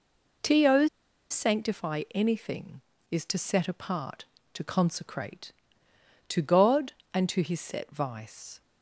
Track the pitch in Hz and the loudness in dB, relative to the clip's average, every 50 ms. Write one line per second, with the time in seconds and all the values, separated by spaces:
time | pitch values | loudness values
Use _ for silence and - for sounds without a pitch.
0 | _ _ _ _ _ _ _ _ - - 294 302 302 269 262 277 302 311 _ _ | _ _ _ _ _ _ _ _ 0 2 4 6 6 6 6 6 4 2 _ _
1 | _ _ _ _ _ _ - - - 233 214 220 220 226 202 - - 160 151 151 | _ _ _ _ _ _ -10 -2 0 0 0 0 -2 -4 -6 -4 -6 -6 -6 -6
2 | - _ - 185 214 226 226 208 - - - - - - - 135 _ _ _ _ | -6 _ -2 0 2 2 0 -2 -4 -8 -8 -8 -10 -14 -18 -20 _ _ _ _
3 | _ _ - 165 - - - 185 - - - 190 170 - 175 _ - - 185 165 | _ _ -4 -4 -2 -4 -6 -6 -4 0 0 0 0 0 -6 _ -6 -6 -6 -6
4 | 135 - - - - _ _ _ _ _ _ - 165 - - 190 180 170 - - | -6 -10 -12 -14 -20 _ _ _ _ _ _ -10 -10 0 2 4 4 4 2 -4
5 | - - - - 107 - - - - - _ _ _ _ _ _ _ _ _ _ | -12 -8 -8 -8 -8 -8 -12 -16 -20 -20 _ _ _ _ _ _ _ _ _ _
6 | _ _ _ _ _ _ - 180 147 131 175 180 196 220 262 294 269 254 _ _ | _ _ _ _ _ _ -4 -4 2 4 6 6 6 6 6 2 0 -4 _ _
7 | _ _ - 190 185 180 - 196 156 135 175 160 - - - - - _ - - | _ _ -2 0 0 0 0 -2 -2 -2 -4 -6 -6 -8 -8 -8 -8 _ -6 -4
8 | 147 131 117 110 110 110 - - - - - - _ _ _ _ | -4 -4 -4 -12 -14 -14 -18 -20 -18 -18 -20 -20 _ _ _ _